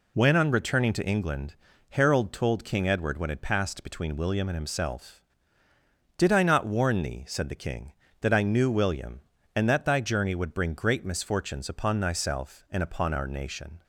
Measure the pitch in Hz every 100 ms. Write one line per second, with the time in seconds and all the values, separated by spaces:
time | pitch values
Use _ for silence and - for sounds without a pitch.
0 | _ 107 131 165 156 120 - 131 120 107
1 | 92 104 85 69 71 - _ _ _ -
2 | 143 139 101 - 120 113 - 107 92 98
3 | 80 71 80 76 - 101 98 - - -
4 | 82 73 85 98 95 82 73 - 78 60
5 | - - _ _ _ _ _ _ _ _
6 | _ - 180 202 175 151 107 107 131 104
7 | 69 58 67 - 71 - 76 62 69 _
8 | _ _ 110 107 101 113 131 107 98 76
9 | 58 62 _ _ _ - 110 147 - 143
10 | 113 110 98 90 87 95 85 76 107 131
11 | 92 87 - 101 - 69 - - 107 107
12 | 92 85 - 69 67 - _ 95 85 -
13 | 85 73 67 69 67 - 73 80